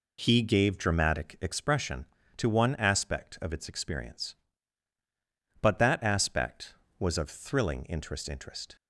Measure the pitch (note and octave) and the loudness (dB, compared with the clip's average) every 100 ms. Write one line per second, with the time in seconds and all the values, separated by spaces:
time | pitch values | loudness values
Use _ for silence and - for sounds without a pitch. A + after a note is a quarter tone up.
0 | _ - - A#2 A#2 G2+ G2+ G2 F2+ E2 | _ -4 4 4 4 4 4 2 0 2
1 | D#2+ D#2 - - F#2 - - D3 - C2 | 2 0 -6 -8 -6 -4 -2 -2 -2 -8
2 | - _ _ - A#2+ G#2+ A#2+ C#3+ G2+ G2+ | -12 _ _ -4 0 2 2 2 2 0
3 | - D#2 - - E2+ D#2+ - - - D2 | -2 -6 -6 -10 -8 -6 -8 -10 -6 -6
4 | A#1 - - - _ _ _ _ _ _ | -6 -10 -12 -12 _ _ _ _ _ _
5 | _ _ _ _ _ _ A2 F#2+ A#2+ D#3+ | _ _ _ _ _ _ 2 4 2 4
6 | A2 G2+ - - B1 _ - _ _ _ | 0 0 0 -2 -4 _ -20 _ _ _
7 | F#2 D#2+ D2+ - - C#3 F#2+ C2 - D#2+ | -2 0 -4 -10 -4 -2 0 -4 -6 -6
8 | - - - C#2+ - - - - | -6 -10 -8 -10 -12 -16 -16 -20